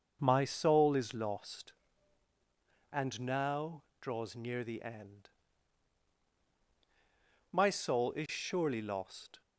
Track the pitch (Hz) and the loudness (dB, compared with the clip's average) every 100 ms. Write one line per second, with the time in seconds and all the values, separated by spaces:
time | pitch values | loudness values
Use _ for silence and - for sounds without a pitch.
0 | _ _ 135 131 135 - 165 156 151 139 | _ _ 4 4 2 0 4 6 6 4
1 | 110 117 107 101 - - - _ _ _ | -2 -4 -4 -4 -10 -14 -16 _ _ _
2 | _ _ _ _ _ _ _ _ _ 147 | _ _ _ _ _ _ _ _ _ -4
3 | 135 110 123 135 139 143 156 160 _ _ | -2 -4 -4 -2 0 -2 -4 -10 _ _
4 | - 113 110 120 117 123 117 113 117 113 | -6 -4 -6 -8 -6 -6 -6 -8 -8 -12
5 | 101 101 - _ _ _ _ _ _ _ | -16 -18 -20 _ _ _ _ _ _ _
6 | _ _ _ _ _ _ _ _ _ _ | _ _ _ _ _ _ _ _ _ _
7 | _ _ _ _ _ 160 202 - - 123 | _ _ _ _ _ 4 4 2 2 2
8 | 123 143 156 - - 185 156 117 107 98 | 2 0 -6 -6 -2 0 0 0 -2 -4
9 | 92 - - - _ | -6 -14 -18 -20 _